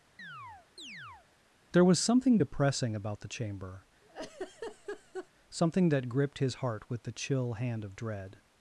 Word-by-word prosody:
There 175 +1 +8
was 180 -3 +6
something 250 0 +5
depressing 135 - +1
about 105 0 -7
the - - -13
chamber, 95 -4 -10 1.7
something 175 +1 +2
that 135 -4 0
gripped 140 +3 -1
his 135 -4 -1
heart 120 -6 -6
with 120 -4 -7
the 120 - -10
chill 125 0 -3
hand 115 -3 -5
of 95 -2 -13
dread. 100 -3 -10
125 Hz, 125 wpm, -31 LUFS, 105-145 Hz, 1.7 s, There